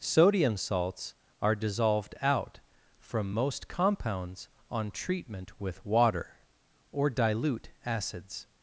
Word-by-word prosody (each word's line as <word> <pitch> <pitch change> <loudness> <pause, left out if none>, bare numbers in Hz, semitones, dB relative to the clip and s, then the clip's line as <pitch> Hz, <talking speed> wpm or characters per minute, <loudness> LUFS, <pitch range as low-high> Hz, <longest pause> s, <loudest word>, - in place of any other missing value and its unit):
Sodium 160 - +6
salts 90 -1 -2 0.3
are 105 +1 +5
dissolved 105 -1 0
out - - +1 0.4
from 100 -3 -3
most 130 +5 -1
compounds 100 - -1 0.2
on 110 -3 -2
treatment 110 - -5
with 95 -2 -6
water 115 +2 +3 0.5
or 145 +1 +2
dilute 115 +1 0
acids. 95 -5 -4
110 Hz, 105 wpm, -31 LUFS, 95-125 Hz, 0.5 s, Sodium